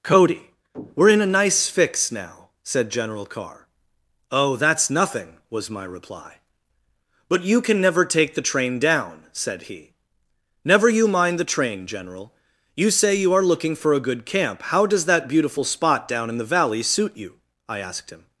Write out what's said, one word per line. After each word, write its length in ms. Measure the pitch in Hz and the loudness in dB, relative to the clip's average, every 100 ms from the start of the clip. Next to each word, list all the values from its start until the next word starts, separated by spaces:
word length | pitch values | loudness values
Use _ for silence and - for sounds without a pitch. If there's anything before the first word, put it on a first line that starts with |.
"Cody, 460 | - 190 170 101 - _ _ - - | 4 4 4 0 -10 _ _ -18 -12
we're 140 | - 196 | 2 4
in 120 | 214 | 4
a 60 | 196 | 2
nice 420 | 190 202 - - | 0 2 0 0
fix 420 | - 160 - - | 0 0 0 -4
now," 380 | 113 87 - - _ | -6 -12 -18 -20 _
said 260 | - 135 110 | -4 -4 -2
General 380 | 113 113 107 101 | -4 -6 -10 -12
Carr. 400 | 113 92 - _ _ _ _ _ _ _ | -12 -12 -16 _ _ _ _ _ _ _
"Oh, 240 | 131 139 | 0 0
that's 340 | 123 151 156 - | 2 0 2 0
nothing," 480 | 143 190 120 85 - _ | 0 0 -2 -10 -20 _
was 180 | 110 104 | -8 -8
my 140 | 104 | -10
reply. 560 | 92 90 - 90 80 - _ _ _ _ _ _ _ _ _ | -10 -14 -14 -16 -16 -20 _ _ _ _ _ _ _ _ _
"But 140 | 180 | -2
you 180 | 185 240 | 2 0
can 180 | 247 214 | 2 2
never 240 | 185 170 | 4 2
take 300 | 175 160 151 | 2 2 2
the 80 | - | -2
train 380 | 131 143 127 123 | -4 -2 -2 0
down," 460 | 147 156 92 78 - | 0 0 -2 -14 -18
said 320 | - - 92 | -10 -8 -8
he. 280 | - 92 76 _ _ _ _ _ _ _ | -12 -18 -18 _ _ _ _ _ _ _
"Never 240 | 151 202 233 | 2 4 6
you 180 | 220 220 | 4 2
mind 320 | 185 175 175 | 2 0 -2
the 60 | |
train, 400 | 170 - 127 98 | -4 -2 -2 -4
General. 480 | 92 101 90 90 104 _ _ _ _ | -10 -12 -12 -14 -18 _ _ _ _
You 140 | - 208 | -2 0
say 240 | - 208 | 2 2
you 180 | 196 185 | 2 2
are 140 | 190 | 2
looking 300 | 185 160 160 | 2 0 -2
for 180 | 156 156 | -2 0
a 60 | 143 | 0
good 260 | 131 123 | 0 -6
camp. 380 | - 196 143 98 | -4 -4 -2 -6
How 240 | - 165 208 | -2 0 2
does 180 | 202 | 2
that 220 | 160 170 123 | 2 0 2
beautiful 360 | 156 147 - | 0 2 -2
spot 440 | 127 - 165 135 - | -4 0 2 2 0
down 240 | 120 117 | -4 -4
in 80 | 117 | -6
the 120 | 113 | -2
valley 300 | 175 143 110 | 0 2 0
suit 340 | 113 - 208 | -2 -2 -2
you?" 200 | - 92 - _ _ - | -6 -14 -16 _ _ -10
I 80 | 107 | -8
asked 320 | 92 90 - | -8 -12 -14
him. 160 | 82 _ _ | -20 _ _